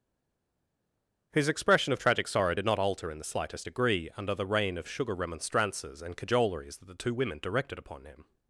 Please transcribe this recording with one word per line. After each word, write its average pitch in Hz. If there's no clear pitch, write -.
His 147
expression 156
of 120
tragic 117
sorrow 90
did 95
not 107
alter 95
in 78
the 78
slightest -
degree 92
under 101
the 98
rain 98
of 80
sugar 123
remonstrances 85
and 85
cajoleries 90
that 92
the 92
two 120
women 113
directed 92
upon 69
him. 71